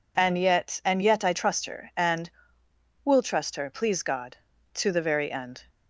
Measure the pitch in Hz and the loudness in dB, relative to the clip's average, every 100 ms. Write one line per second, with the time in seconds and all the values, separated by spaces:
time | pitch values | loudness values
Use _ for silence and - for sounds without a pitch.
0 | _ - 185 180 185 180 - - 190 190 | _ 2 2 4 4 2 0 -4 -2 2
1 | 208 214 190 175 208 - - - - - | 4 4 2 2 0 -2 -8 -12 -10 -2
2 | 175 165 170 _ _ _ _ _ _ _ | 0 0 -6 _ _ _ _ _ _ _
3 | 285 269 - 170 - - 143 - 226 175 | 2 2 4 -4 -4 -8 -8 -4 -2 -2
4 | - 131 123 - _ _ _ - 208 175 | -4 -6 -8 -18 _ _ _ -6 -2 0
5 | 160 151 147 135 127 127 _ _ | 0 -2 -2 -6 -10 -14 _ _